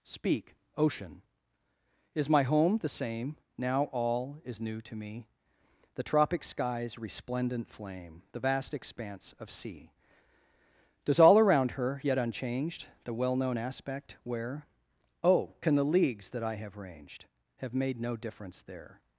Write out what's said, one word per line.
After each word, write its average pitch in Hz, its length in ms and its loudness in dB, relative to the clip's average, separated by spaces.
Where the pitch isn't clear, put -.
Speak, - 520 -2
Ocean! 98 440 0
is 147 120 0
my 151 140 6
Home 151 360 4
the 156 120 -2
same 117 480 -4
Now 127 360 0
all 123 520 -2
is 120 160 -8
new 110 220 -4
to - 140 -12
me? 107 320 -10
The 135 100 -6
tropic 151 400 4
sky's 120 540 -4
resplendent 120 720 -4
flame, 90 640 -12
The 120 80 -8
vast 135 340 0
expanse 104 680 -10
of 110 120 -12
sea? 85 400 -12
Does 143 140 4
all 170 180 12
around 156 340 6
her, 135 300 -2
yet 135 160 2
unchanged, 127 720 -4
The 117 100 -6
well 127 220 0
known 127 220 0
aspect 131 680 -8
wear? 120 420 -6
Oh! 160 380 4
can 147 160 4
the 143 80 4
leagues 143 460 2
that 113 140 -4
I 110 120 -2
have 101 220 -10
ranged 92 480 -14
Have 123 160 -8
made 131 260 0
no 120 160 -2
difference 107 460 -10
there? 85 400 -14